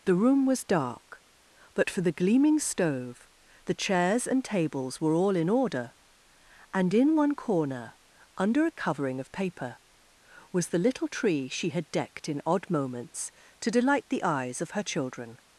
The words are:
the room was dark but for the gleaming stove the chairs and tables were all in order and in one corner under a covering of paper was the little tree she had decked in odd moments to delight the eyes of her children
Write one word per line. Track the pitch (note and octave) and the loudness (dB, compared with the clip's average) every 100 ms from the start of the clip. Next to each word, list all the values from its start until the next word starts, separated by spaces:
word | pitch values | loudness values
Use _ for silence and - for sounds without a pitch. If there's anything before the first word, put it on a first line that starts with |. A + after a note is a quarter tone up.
the | - | 2
room | F3+ A#3+ C#4 | 4 6 4
was | C4 C4 | 4 0
dark | - F#3 B2+ A2+ _ - _ _ _ _ - | 0 0 0 -6 _ -20 _ _ _ _ -8
but | - - | -2 0
for | - | 0
the | F3 | -2
gleaming | - F3+ B3 D4 D4+ | 0 4 6 6 4
stove | - - E3+ C3 B2 B2 - _ _ - | 0 0 0 0 -6 -12 -20 _ _ -14
the | - | -6
chairs | F3 - F3+ F3+ A#3 - | -4 0 2 2 0 0
and | C4 | -2
tables | - G#3 D#3 C#3 C3 - | 0 0 0 -2 -6 -2
were | D#3 | 2
all | D#3+ G3 | 2 2
in | F#3 E3 | 2 2
order | A#3+ A#3 C3+ A#2+ _ _ _ _ _ - - - | 2 0 -2 -6 _ _ _ _ _ -20 -20 -4
and | F#3+ F#3 | 0 2
in | G#3 C#4 | 4 4
one | D#4+ D4 | 4 2
corner | C#4+ - F3+ D3 C3 A2+ - _ _ - - | 0 0 0 0 -4 -10 -18 _ _ -18 -2
under | G3 C4+ | 0 2
a | E4 | 0
covering | - - C#3+ C3+ C3 | 0 -4 -2 -2 -4
of | C3 | -8
paper | - F#3+ - B2+ - _ _ _ _ - - - | -6 -6 -6 -10 -10 _ _ _ _ -20 -20 -4
was | F#3 E3 | -4 0
the | F3 | 0
little | G#3 - D#4 | 0 0 -8
tree | - A3+ D3+ C3 | -2 0 0 -4
she | - F3+ | -4 -4
had | D3 E3 | -4 -4
decked | E3 B2 - - | -4 -6 -10 -8
in | C#3+ | -6
odd | D#3+ F#3+ - | -2 -2 0
moments | D#3 C3+ B2 A#2+ - - - - _ | -2 -2 -8 -10 -12 -12 -14 -20 _
to | A#3 | 0
delight | A#3+ B3+ C#4+ - | 2 2 0 0
the | C4 | -2
eyes | F#3 C#3+ B2+ B2+ | 0 0 -2 -6
of | E3 | -6
her | G#3 | -6
children | G3 F3 C3 - A#2 A#2 _ | -4 -4 -4 -8 -14 -16 _